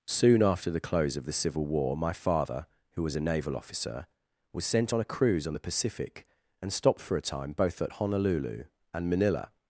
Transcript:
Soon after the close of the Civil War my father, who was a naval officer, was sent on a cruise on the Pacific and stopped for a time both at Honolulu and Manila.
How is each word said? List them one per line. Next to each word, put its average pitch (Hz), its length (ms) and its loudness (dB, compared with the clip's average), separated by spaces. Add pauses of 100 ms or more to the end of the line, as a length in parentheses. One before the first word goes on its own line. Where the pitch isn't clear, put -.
Soon 120 360 6
after 92 260 2
the 82 100 -2
close 76 360 0
of 69 100 -6
the 73 80 -6
Civil 76 320 0
War 73 300 0
my 82 180 -2
father, 73 540 -2 (240)
who 87 120 -4
was 78 120 -2
a 76 60 0
naval 78 340 -2
officer, - 520 -8 (460)
was 87 120 -4
sent 113 280 2
on 117 80 2
a 107 40 0
cruise 92 420 2
on 76 100 -4
the 69 60 -6
Pacific - 680 -4 (360)
and 98 100 -4
stopped - 300 2
for 87 160 -2
a 73 40 -2
time 69 300 -6
both 90 300 0
at - 120 -4
Honolulu 92 720 -2 (280)
and 87 160 -4
Manila. 90 420 0 (180)